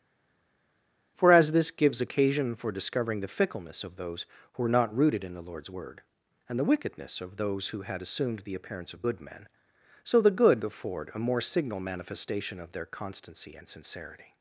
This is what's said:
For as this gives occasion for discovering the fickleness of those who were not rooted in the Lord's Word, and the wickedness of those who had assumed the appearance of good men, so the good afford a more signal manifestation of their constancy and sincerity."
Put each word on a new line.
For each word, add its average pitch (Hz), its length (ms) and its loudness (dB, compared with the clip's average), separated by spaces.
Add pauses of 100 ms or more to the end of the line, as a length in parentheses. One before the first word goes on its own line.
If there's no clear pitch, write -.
(1160)
For 175 160 8
as 160 220 10
this 160 180 4
gives 127 300 2
occasion 135 560 2
for 110 160 -4
discovering 110 480 -2
the 98 80 -6
fickleness 101 560 -4
of 90 100 -12
those 85 320 -8 (280)
who 123 100 -4
were 117 40 0
not 117 260 2
rooted 123 280 2
in 90 120 -10
the 87 80 -10
Lord's 85 280 -12
Word, 87 320 -12 (480)
and 120 100 -4
the 135 60 2
wickedness 190 560 -2
of 92 160 -10
those 98 320 -2
who 101 140 -6
had 98 180 -8
assumed 113 400 -4
the 101 140 -10
appearance 90 400 -10
of - 120 -12
good 113 200 -4
men, - 260 -16 (560)
so 233 180 4
the 202 100 6
good 185 340 4
afford 92 500 -8
a 107 40 -6
more 120 220 0
signal 120 380 -2
manifestation 95 800 -6
of 85 140 -12
their 85 120 -6
constancy 87 680 -12
and 76 140 -14
sincerity." - 720 -10